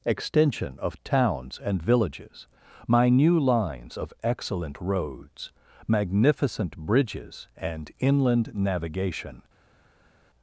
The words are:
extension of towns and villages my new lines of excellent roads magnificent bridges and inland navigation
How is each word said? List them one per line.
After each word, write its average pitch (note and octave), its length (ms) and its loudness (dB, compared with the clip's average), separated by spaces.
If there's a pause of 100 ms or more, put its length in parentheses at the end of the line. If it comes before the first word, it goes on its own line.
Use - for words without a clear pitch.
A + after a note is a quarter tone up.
extension A#2 720 0
of - 240 -6
towns E2+ 580 0
and G2 200 0
villages G2 680 0 (400)
my A#2+ 220 4
new D3+ 300 6
lines G2+ 580 -2
of - 180 -8 (100)
excellent F2+ 580 -4
roads D2+ 680 -4 (360)
magnificent G#2+ 920 2
bridges G2 800 -2
and D#2+ 440 -8
inland B2+ 540 2
navigation F#2 880 -4 (1000)